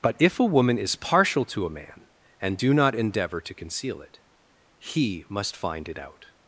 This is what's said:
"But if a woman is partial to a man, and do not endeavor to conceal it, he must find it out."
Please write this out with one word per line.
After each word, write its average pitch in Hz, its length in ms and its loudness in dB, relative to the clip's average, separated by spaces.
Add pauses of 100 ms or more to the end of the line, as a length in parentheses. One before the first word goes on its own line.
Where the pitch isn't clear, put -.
"But 113 180 0
if 175 200 4
a 240 60 4
woman 127 320 4
is 98 180 -2
partial 170 500 2
to 98 200 -4
a 82 40 -6
man, - 400 -14 (300)
and 95 180 -2
do 127 180 2
not 139 220 4
endeavor 101 460 -2
to - 140 -14
conceal 82 460 -8
it, - 200 -20 (580)
he 101 500 -2
must 104 280 -4
find 80 320 -4
it - 100 -10
out." 69 300 -18 (180)